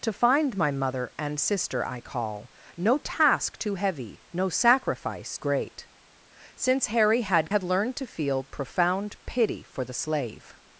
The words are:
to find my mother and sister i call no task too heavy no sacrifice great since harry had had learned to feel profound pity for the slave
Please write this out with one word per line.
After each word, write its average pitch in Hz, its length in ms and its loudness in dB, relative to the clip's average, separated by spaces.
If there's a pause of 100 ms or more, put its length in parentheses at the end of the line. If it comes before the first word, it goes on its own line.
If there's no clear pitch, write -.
to 220 100 -2
find 254 460 2
my 156 140 2
mother 131 480 -2
and 147 200 -4
sister - 460 0
i 123 160 -6
call 113 500 -6 (260)
no 208 220 2
task - 600 0
too 202 160 -2
heavy 156 480 -4 (100)
no 185 160 0
sacrifice 135 880 0
great 139 520 -2 (680)
since 262 320 0
harry 220 340 4
had 175 300 2
had 202 140 2
learned 185 360 0
to 262 80 -6
feel 135 380 -2
profound 185 720 -2 (100)
pity 156 360 0
for - 220 -6
the 123 100 -6
slave - 640 -4 (240)